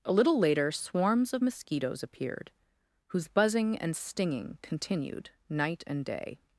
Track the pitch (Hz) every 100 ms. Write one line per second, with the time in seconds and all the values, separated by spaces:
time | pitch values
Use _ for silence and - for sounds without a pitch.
0 | - 190 254 302 160 151 147 - - 185
1 | 190 233 247 262 247 - - 147 127 -
2 | - - 131 - - _ _ _ _ _
3 | _ 185 165 - 214 226 220 220 165 160
4 | - - 180 127 - - - 156 - 180
5 | 135 - - _ _ 151 151 170 - 143
6 | 131 95 - 151 _